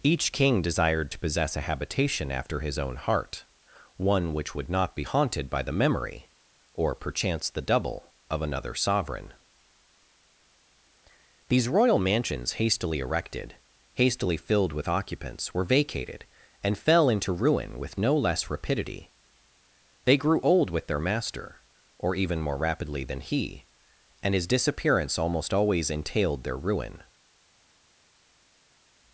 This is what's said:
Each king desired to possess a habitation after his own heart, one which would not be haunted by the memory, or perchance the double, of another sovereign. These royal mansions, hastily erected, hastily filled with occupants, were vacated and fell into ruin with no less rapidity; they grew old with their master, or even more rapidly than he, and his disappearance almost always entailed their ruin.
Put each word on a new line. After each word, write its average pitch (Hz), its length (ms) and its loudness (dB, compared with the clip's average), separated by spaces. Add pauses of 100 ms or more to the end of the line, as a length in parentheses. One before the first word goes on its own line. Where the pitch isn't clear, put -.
Each 156 280 2
king 131 320 4
desired 80 500 2
to - 80 -10
possess 78 380 0
a 71 100 -4
habitation 78 640 -2
after 67 300 -4
his 73 180 -4
own 67 160 -4
heart, - 500 -4 (520)
one 92 340 2
which 76 240 -4
would 71 140 -4
not 92 260 0
be 73 80 -4
haunted 87 480 -2
by 67 140 -2
the 73 160 -2
memory, 113 500 -2 (460)
or 78 200 0
perchance - 540 -4
the 69 180 -6
double, 80 440 -2 (180)
of 78 140 -2
another 67 320 -4
sovereign. 65 580 -2 (2250)
These 123 200 4
royal 202 300 4
mansions, 92 540 0
hastily 82 460 0
erected, 67 560 -4 (400)
hastily 110 420 2
filled 98 360 2
with 76 160 -4
occupants, - 680 -4
were 92 180 0
vacated - 520 -2 (380)
and 104 140 2
fell 160 320 6
into 98 320 0
ruin 65 380 0
with 71 180 -6
no 120 180 2
less 98 360 0
rapidity; - 600 -4 (920)
they 135 140 4
grew 151 220 2
old 151 280 4
with 82 180 -2
their 76 120 0
master, - 640 -4 (340)
or 90 180 -2
even 87 280 0
more 71 160 0
rapidly 73 460 -2
than 67 160 -6
he, 76 440 -4 (580)
and 98 120 2
his 87 120 2
disappearance 123 720 2
almost 82 380 0
always 98 340 2
entailed 76 540 -2
their 64 160 -4
ruin. 73 440 -4 (2000)